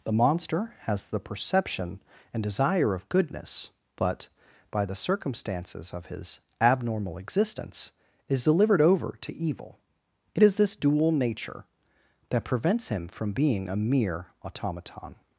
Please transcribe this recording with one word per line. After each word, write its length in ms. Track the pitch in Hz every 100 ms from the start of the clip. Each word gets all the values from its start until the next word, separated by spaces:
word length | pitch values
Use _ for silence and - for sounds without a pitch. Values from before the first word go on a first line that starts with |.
The 80 | -
monster 600 | 110 123 165 - 165 226 -
has 260 | - 104 -
the 120 | 104
perception 800 | - 104 - 185 185 - 87 92 _ - _
and 80 | 117
desire 520 | 104 98 139 190 123
of 160 | 92 _
goodness, 640 | 185 170 69 - - - _ _ -
but, 340 | 92 - - _ _ _ _
by 140 | 104 101
the 100 | 95
circumstances 1000 | - 196 147 120 - 92 90 90 87
of 140 | 87 85
his 320 | 87 90 - _ _
abnormal 560 | 120 127 117 110 98 85
existence, 720 | 95 190 208 - 90 - - _ _ _ _
is 160 | 135
delivered 380 | 156 165 214 180
over 360 | 160 185 101 -
to 140 | - -
evil. 420 | 165 - - - _ _ _ _ _
It 100 | -
is 120 | 208 196
this 200 | 208 -
dual 360 | 143 147 160
nature 540 | 156 120 110 - - - _ _ _ _ _ _
that 140 | 123
prevents 440 | - 120 151 226 -
him 200 | 98 85
from 240 | - 107
being 360 | 104 151 104 95
a 80 | 98
mere 520 | 110 139 104 82 90 _
automaton. 720 | 95 - 101 87 - - 78 69 _